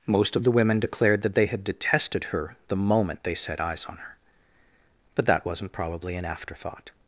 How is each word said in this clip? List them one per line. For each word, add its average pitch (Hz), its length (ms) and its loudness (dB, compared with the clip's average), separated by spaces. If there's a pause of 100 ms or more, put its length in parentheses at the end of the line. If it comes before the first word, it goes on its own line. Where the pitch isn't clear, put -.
Most 104 280 2
of 120 80 2
the 123 80 4
women 110 280 4
declared 104 420 2
that 101 140 -2
they 110 100 6
had 98 180 -6
detested - 640 -2
her 80 300 -4 (120)
the 101 80 -2
moment 101 480 2
they 85 120 -4
set 78 260 -4
eyes 82 300 -4
on - 80 -14
her; - 200 -18 (960)
but 110 120 2
that 80 180 2
wasn't 90 280 -4
probably 87 420 -6
an 90 100 -6
afterthought. - 640 -10 (160)